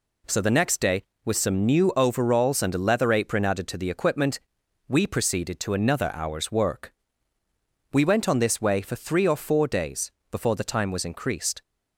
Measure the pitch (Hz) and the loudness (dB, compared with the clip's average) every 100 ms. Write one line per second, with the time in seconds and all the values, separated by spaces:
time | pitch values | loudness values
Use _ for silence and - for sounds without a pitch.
0 | _ _ - 107 101 127 175 - 101 92 | _ _ -4 0 2 2 2 0 2 0
1 | _ _ - 107 107 95 107 151 185 - | _ _ -4 -2 0 2 2 4 4 4
2 | 127 127 120 120 123 139 98 90 98 120 | 0 2 2 2 2 0 -2 0 0 2
3 | 120 110 104 110 98 95 87 85 90 85 | 4 2 2 0 0 0 -4 -6 -6 0
4 | 175 139 139 - _ _ _ _ - 131 | -2 0 -2 -2 _ _ _ _ -2 0
5 | 202 127 - 92 87 87 - 98 110 143 | 0 -2 -2 -2 -4 -6 -2 0 2 0
6 | 101 - 80 78 - 110 98 - - _ | -2 -4 -8 -6 -4 0 0 -2 -16 _
7 | _ _ _ _ _ _ _ _ _ 135 | _ _ _ _ _ _ _ _ _ 0
8 | 147 220 190 131 117 - 107 98 - 120 | 2 2 2 2 0 0 0 0 -2 -10
9 | - 165 190 151 - 151 151 95 76 65 | -2 0 2 0 0 0 2 -2 -4 -6
10 | - _ _ 107 120 107 - 117 98 92 | -10 _ _ -2 -2 0 -2 -2 -2 -4
11 | 87 - 135 82 - - _ _ _ | -6 -6 -6 -4 -4 -6 _ _ _